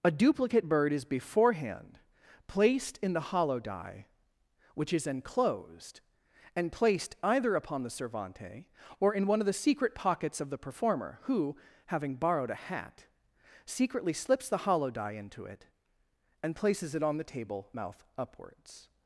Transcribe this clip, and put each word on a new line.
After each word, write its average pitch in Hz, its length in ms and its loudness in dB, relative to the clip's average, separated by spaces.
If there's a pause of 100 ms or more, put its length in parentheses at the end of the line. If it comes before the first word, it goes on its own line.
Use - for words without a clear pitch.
A 175 60 6
duplicate 233 560 4
bird 147 300 4
is 135 100 -2
beforehand 151 960 0 (480)
placed 233 500 2
in 190 140 0
the 170 80 2
hollow 151 400 0
die, 98 460 -10 (680)
which 151 200 -2
is 156 120 0
enclosed, 131 960 -2 (560)
and 170 160 0
placed - 500 2
either 233 320 2
upon 139 300 -2
the 117 60 -6
servante 110 800 -8 (280)
or 202 160 4
in 196 120 2
one 214 160 4
of 202 40 2
the 196 60 4
secret 262 420 2
pockets - 460 -2
of 143 100 -4
the 135 80 -6
performer, 135 680 -2
who, 165 320 0 (320)
having 143 280 -2
borrowed 147 340 0
a 101 60 -4
hat, - 500 -10 (600)
secretly 240 480 -2
slips - 340 0
the 196 100 0
hollow 160 320 2
die 107 220 -6
into 101 320 -12
it, 98 220 -14 (760)
and 160 140 -2
places 190 380 0
it 156 100 0
on 151 140 2
the 156 60 -6
table 104 500 -8
mouth 104 300 -8 (160)
upwards. - 720 -12 (160)